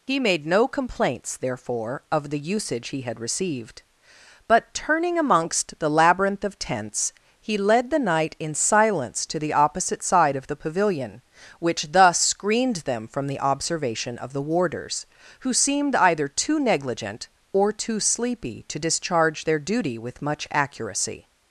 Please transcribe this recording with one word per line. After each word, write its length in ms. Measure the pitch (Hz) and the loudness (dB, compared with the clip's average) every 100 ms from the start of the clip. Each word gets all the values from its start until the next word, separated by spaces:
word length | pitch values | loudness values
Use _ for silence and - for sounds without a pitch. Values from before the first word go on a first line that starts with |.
| - | -2
He 120 | 277 | 0
made 260 | 233 170 | 2 0
no 220 | 151 190 269 | 2 2 2
complaints, 680 | - 254 - 196 120 - - | 0 -6 -2 -2 -2 -8 -6
therefore, 640 | 131 123 - 120 110 139 _ | -4 -6 -6 -6 -4 -8 _
of 200 | 156 143 | -4 -2
the 80 | 147 | -6
usage 500 | 147 214 - 120 117 | -2 -4 -2 -6 -6
he 120 | 139 | -8
had 180 | 123 113 | -8 -6
received; 640 | 113 - 190 131 110 - _ _ _ - - - - | -6 -4 -2 -4 -8 -18 _ _ _ -20 -20 -20 2
but, 260 | 226 - | 2 2
turning 460 | - - 320 349 339 | -10 -2 0 0 0
amongst 580 | 285 175 165 - - - | 2 2 2 -4 -4 -4
the 140 | 156 | 0
labyrinth 520 | 151 165 185 196 202 | 6 6 6 0 -2
of 140 | 202 - | -6 -8
tents, 560 | - 120 107 - - _ _ _ | -8 -8 -6 -6 -6 _ _ _
he 160 | - | -4
led 360 | 214 196 233 247 | 0 4 4 4
the 80 | 311 | 0
knight 360 | 220 160 156 - | 2 2 0 -4
in 160 | 156 | -6
silence 720 | 151 - 214 220 180 117 - - | -2 2 4 4 2 -4 -6 -6
to 100 | 160 | -4
the 160 | 151 | 0
opposite 480 | 135 151 185 - - | 2 2 2 -4 -4
side 340 | - 185 156 | 2 4 4
of 120 | 135 - | 0 -6
the 80 | |
pavilion, 680 | 147 160 165 208 160 117 101 _ _ - - | -8 -4 0 0 0 -6 -12 _ _ -20 -4
which 320 | 170 165 151 | -2 -2 0
thus 260 | 175 185 165 | 6 6 6
screened 600 | - - 196 226 254 185 | 0 -2 0 2 2 -2
them 300 | 143 120 110 | -2 -4 -4
from 200 | 139 139 | -6 -4
the 120 | 139 | -2
observation 760 | 139 139 - 165 135 110 - 120 | 0 0 -2 -2 -2 -4 -6 -8
of 160 | 123 | -6
the 80 | 139 | -6
warders, 640 | 143 170 175 113 - - - _ - - | 0 0 0 -2 -8 -10 -10 _ -20 -8
who 120 | 262 | -2
seemed 420 | 233 - 285 285 | 0 2 2 0
either 320 | 240 180 160 143 | 4 4 4 -2
too 320 | - - 311 | -2 0 2
negligent 680 | 254 160 135 113 107 110 - _ _ | 2 2 0 -6 -6 -10 -16 _ _
or 180 | 190 202 | 2 2
too 280 | 214 - 214 | 0 -4 0
sleepy 640 | - - 240 240 131 107 | 0 0 -2 -4 -8 -10
to 160 | - 151 | -10 -4
discharge 680 | 160 - - 170 160 151 | -2 -2 0 2 2 0
their 140 | - 156 | -2 -2
duty 400 | 147 233 170 113 | 0 -2 -2 -6
with 240 | 120 - | -10 -6
much 240 | 143 151 - | -6 -4 -2
accuracy. 800 | 147 139 - 110 98 - - _ _ _ | -2 -2 -4 -8 -4 -6 -8 _ _ _